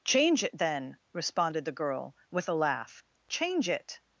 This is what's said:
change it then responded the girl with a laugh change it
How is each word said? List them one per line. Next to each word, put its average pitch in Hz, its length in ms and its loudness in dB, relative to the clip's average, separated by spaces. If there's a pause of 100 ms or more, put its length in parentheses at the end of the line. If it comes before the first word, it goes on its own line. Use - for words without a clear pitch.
change 294 400 4
it - 140 -6
then 143 400 -2 (160)
responded 160 500 0
the 147 80 -4
girl 139 440 -4 (160)
with 180 180 -2
a 170 80 0
laugh 139 460 -2 (240)
change 330 420 -2
it - 300 -6 (200)